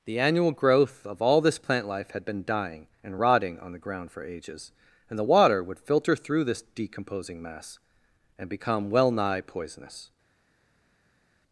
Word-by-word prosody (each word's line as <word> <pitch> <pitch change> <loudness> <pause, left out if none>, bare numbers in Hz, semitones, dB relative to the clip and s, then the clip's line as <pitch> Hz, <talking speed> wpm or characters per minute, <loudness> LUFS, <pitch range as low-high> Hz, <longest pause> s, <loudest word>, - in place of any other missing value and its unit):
The 115 +2 -5
annual 165 +5 +3
growth 135 -2 +3
of 105 +2 -12
all 135 +7 +5
this 160 -2 +2
plant 125 -5 -2
life 100 0 -7
had - - -9
been 100 -3 -7
dying 90 -8 -5 0.2
and 100 -1 -10
rotting 115 -8 +3
on 90 -1 -15
the 90 - -15
ground 90 -2 -10
for - - -13
ages, 85 -2 -14 0.4
and 110 - -8
the - - -1
water 105 - +6
would 95 +1 -12
filter 150 +2 +1
through 150 +1 -2
this 115 -3 -4
decomposing 100 -6 -10
mass, 80 -2 -14 0.6
and - - -12
become 105 0 -4
well 130 +1 +5
nigh 100 -5 -1
poisonous. - - -13
110 Hz, 165 wpm, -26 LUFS, 95-130 Hz, 0.6 s, water